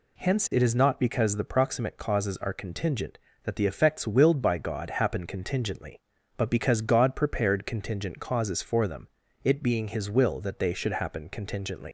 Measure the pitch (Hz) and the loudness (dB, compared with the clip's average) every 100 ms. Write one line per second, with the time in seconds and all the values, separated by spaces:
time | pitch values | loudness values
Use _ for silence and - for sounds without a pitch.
0 | _ _ 180 208 - - 120 120 139 - | _ _ 0 0 2 2 2 4 2 2
1 | 123 - 110 104 - 131 131 - 113 - | 0 2 0 0 0 0 0 -2 -6 -6
2 | - 104 101 95 98 - 92 85 165 120 | -2 0 -2 -4 -6 -6 -8 -4 -2 -2
3 | 78 - _ _ - 98 98 - - - | -4 -10 _ _ -8 0 0 4 2 2
4 | - 107 156 151 110 87 90 73 82 - | 0 6 6 6 2 0 -4 -6 -6 -2
5 | 113 95 87 95 92 135 107 - 76 - | 0 0 -4 -8 -4 -2 -2 -6 -10 -16
6 | _ _ _ - 117 117 - 113 110 117 | _ _ _ -2 0 2 2 2 4 4
7 | 131 - 147 - 107 98 - 110 - 101 | 4 2 -2 2 2 0 -2 -6 -4 -4
8 | 98 - - 123 107 85 - 117 104 69 | -4 -8 -4 -2 -2 -4 -2 0 0 -4
9 | - _ _ _ 123 139 120 117 107 110 | -12 _ _ _ 0 2 2 0 -2 -4
10 | 101 110 117 69 98 - 92 87 110 98 | 0 2 2 0 -6 -2 -2 0 -2 -2
11 | 85 - 76 - 101 101 98 87 76 | -4 -6 -8 -8 -6 -6 -6 -8 -8